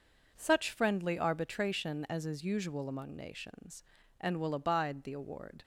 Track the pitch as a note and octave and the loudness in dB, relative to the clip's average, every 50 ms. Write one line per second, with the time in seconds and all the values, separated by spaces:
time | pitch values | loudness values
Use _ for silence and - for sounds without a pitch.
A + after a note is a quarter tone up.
0 | _ _ - - - - _ - - - D#4 D#4 - - - - A#3 G#3 G#3 F#3+ | _ _ -20 -20 -20 -20 _ -6 6 6 6 6 6 -4 0 2 4 4 4 2
1 | F3 F3 E3+ F3+ - E3 D#3+ D#3+ E3 - - - G#3 G3+ F#3+ - - E3 D3 D3 | 2 0 2 2 2 2 2 2 -2 -4 0 0 0 0 0 0 -2 -2 -2 -2
2 | D3+ - E3 E3 D#3 D#3 D3+ C#3+ D#3 F#3 G3+ G#3+ F#3+ F3 C#3+ C#3+ C#3 C3+ C3+ C3+ | -2 -2 -2 -2 -2 -2 -4 -2 0 0 0 0 0 -2 -4 -4 -4 -4 -4 -4
3 | C3+ C#3+ - - - - - - - - - - - F3 - - - - - - | -6 -8 -10 -10 -10 -10 -10 -10 -10 -12 -12 -16 -16 -16 -16 -16 -18 -20 -20 -20
4 | - _ _ _ - F3+ F3+ D#3+ D#3+ D#3 D3+ C#3+ C#3+ E3+ E3+ E3 D#3 D3 C#3+ C#3 | -20 _ _ _ -2 0 0 2 0 0 0 2 4 4 4 4 4 2 -2 -4
5 | - C3+ C#3 C#3+ C3+ D3 D3+ - - - - - - | -6 -8 -8 -8 -6 -8 -8 -10 -10 -12 -14 -16 -18